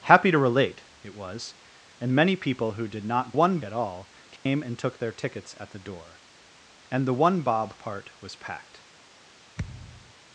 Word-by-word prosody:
Happy 180 +3 +9
to 155 - +5
relate, 135 -1 +2 0.2
it - - -16
was, - - -10 0.5
and 125 +1 -2
many 160 +7 +5
people 130 -11 -3
who 115 +2 -6
did 105 0 -10
not 120 +2 -1
one 170 +7 +4
at 100 - -10
all, 100 -6 -5 0.2
came 135 +2 -2
and 120 -1 -8
took 130 0 -5
their 115 -2 -4
tickets - - -9
at - - -14
the 105 - -15
door, 90 -4 -16 0.7
and 130 +1 0
the 130 - +2
one 170 +7 +4
bob 110 -7 -1
part - - -11
was - - -13
packed. - - -13
125 Hz, 170 wpm, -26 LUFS, 110-150 Hz, 0.7 s, Happy